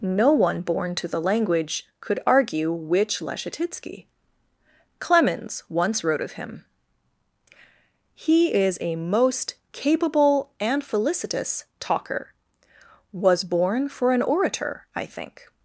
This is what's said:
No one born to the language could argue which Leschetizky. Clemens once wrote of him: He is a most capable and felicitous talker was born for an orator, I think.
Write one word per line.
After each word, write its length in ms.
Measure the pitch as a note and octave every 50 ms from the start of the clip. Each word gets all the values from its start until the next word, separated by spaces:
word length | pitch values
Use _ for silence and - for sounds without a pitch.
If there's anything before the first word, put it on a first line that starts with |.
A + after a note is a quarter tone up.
No 300 | G#3+ F#3 F#3 G3 A3 C#4
one 300 | D#4 C4+ G3 E3+ E3+ E3+
born 340 | F3 - E3 F#3 F3+ F3+ F3+
to 120 | - -
the 140 | E3+ - E3
language 680 | D#3+ F#3 G#3 A#3 A3 F3+ E3+ E3 D#3+ D3+ - - - _ _ _
could 220 | - - G3+ - -
argue 460 | - B3+ C4+ B3+ - - D#3 D#3 E3
which 480 | E3+ E3+ D#3+ D#3 E3+ F#3+ G#3+ G#3 - -
Leschetizky. 880 | E3 C3+ - - - F3 - - E4+ F4 - - - - - F#3 - _ _ _ _ _ _ _ _ _ _ _ _ _ _ _ _ _ _ _
Clemens 640 | - - F4 E4+ D4+ G3 E3 - - - - - _ _
once 340 | E3+ E3 F3 G3+ A3 - -
wrote 180 | D#3+ D#3 -
of 120 | - - -
him: 320 | - - - - D#3+ _ _ _ _ _ _ _ _ _ _ _ _ _ _ _ _ _ _ _ - - _ _ _ _ _ _ _ _ _ _
He 400 | _ - - D#4+ E4 E4+ D#4+ -
is 240 | G3+ F#3+ F#3+ F3+ -
a 160 | E3+ E3+ E3
most 600 | E3 E3 E3+ G3 A3+ B3+ C4 B3+ - - - - _ _ _ -
capable 760 | - - C#4 D#4+ D#4+ E4+ D#4 - D4+ D4 C#4+ C#4+ C#4 - _ _ _
and 240 | G#3 A3+ C4 C#4+ C#4
felicitous 840 | - - G#3 G#3+ C#4+ F4 - - - - F3 - - - - - _ _ _
talker 540 | - - E3+ - - - - - - - _ _ _ _ _ _ _ _ _ _ - - - _ _ _
was 320 | - F3 G3+ F#3+ F3+ F3
born 460 | G3 E3+ F3+ E3+ F3+ F#3 G#3+ B3+ C#4+
for 240 | C#4 - - B3+ B3+
an 100 | B3+ A#3+
orator, 640 | - - D4 F4+ F#4+ - - - - - - - _ _ _
I 100 | - -
think. 420 | - - - - - _ - - - _ _